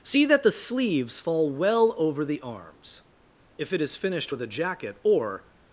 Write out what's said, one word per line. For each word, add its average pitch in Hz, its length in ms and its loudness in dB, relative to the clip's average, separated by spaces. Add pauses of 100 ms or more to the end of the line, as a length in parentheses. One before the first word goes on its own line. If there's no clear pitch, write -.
See 285 220 4
that 285 180 4
the 208 80 6
sleeves 185 680 0
fall 160 320 0
well 226 460 2
over 151 280 0
the 147 160 -4
arms. 98 600 -14 (540)
If - 140 -6
it 180 100 -2
is 147 140 0
finished 180 380 -4
with 127 100 -6
a 120 60 -6
jacket, 123 560 -6
or 117 420 0 (280)